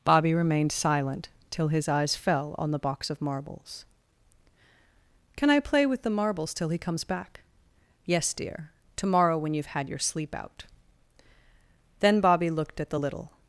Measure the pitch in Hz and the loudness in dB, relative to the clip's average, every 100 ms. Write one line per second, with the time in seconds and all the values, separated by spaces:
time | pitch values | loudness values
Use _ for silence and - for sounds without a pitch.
0 | - 160 160 165 165 151 151 - 160 147 | 6 4 4 2 2 2 0 0 0 0
1 | 139 139 - _ _ - 156 160 151 147 | -2 -6 -10 _ _ -4 0 0 0 0
2 | 151 - - 147 147 - 151 147 139 135 | 0 -2 0 0 -2 -6 -4 -2 -2 -6
3 | - 151 143 139 143 139 - - - _ | -8 -6 -4 -4 -8 -16 -16 -18 -20 _
4 | _ _ _ _ _ _ _ _ _ _ | _ _ _ _ _ _ _ _ _ _
5 | _ _ _ - 285 285 285 285 277 254 | _ _ _ 0 4 4 4 2 2 0
6 | 240 208 214 180 156 - 165 170 - 165 | -2 0 0 -2 -6 -4 -2 -2 -2 -4
7 | - 180 185 - _ _ _ _ _ _ | -4 -6 -8 -20 _ _ _ _ _ _
8 | - 170 - - - - 156 _ _ - | -2 0 0 -6 -10 -10 -16 _ _ -4
9 | 196 180 175 160 151 151 147 151 139 135 | 2 4 4 2 0 -2 -2 -6 -6 -4
10 | - 160 147 - - - - - _ _ | -4 -4 -6 -8 -12 -16 -20 -20 _ _
11 | _ _ - - _ _ _ _ _ _ | _ _ -20 -20 _ _ _ _ _ _
12 | 202 208 190 175 170 160 151 - 151 147 | 4 6 6 4 2 0 -4 -6 -4 -2
13 | 143 - - _ | -2 -4 -14 _